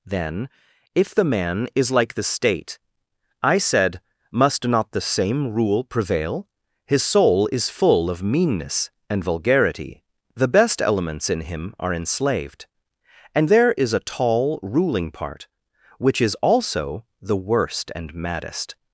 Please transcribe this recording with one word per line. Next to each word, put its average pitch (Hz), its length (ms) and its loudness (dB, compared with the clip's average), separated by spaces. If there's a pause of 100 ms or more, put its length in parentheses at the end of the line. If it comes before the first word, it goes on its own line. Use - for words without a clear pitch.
Then 92 440 -6 (460)
if 185 200 2
the 214 80 4
man 104 520 0
is 127 160 2
like 120 240 2
the 107 80 -4
State, - 560 -2 (640)
I 151 140 2
said, 95 440 0 (300)
must 123 360 2
not 117 240 0
the 101 100 -2
same 113 520 -2
rule 110 300 2
prevail? 98 640 -4 (400)
his 143 160 2
soul 107 500 4
is 127 160 -2
full 95 400 2
of 90 140 -6
meanness 120 680 -2 (200)
and 101 140 -2
vulgarity, 85 800 0 (320)
the 127 120 2
best 208 340 2
elements 85 480 -2
in 82 120 -2
him 80 380 -8
are 90 140 -2
enslaved; 85 720 -4 (680)
and 156 160 2
there 233 260 6
is 113 200 0
a 98 60 0
tall 127 640 0
ruling 104 480 0
part, - 360 -10 (520)
which 127 200 2
is 107 160 2
also 110 680 0 (180)
the 101 140 0
worst 98 580 -2
and 82 220 -10
maddest. - 600 -6 (180)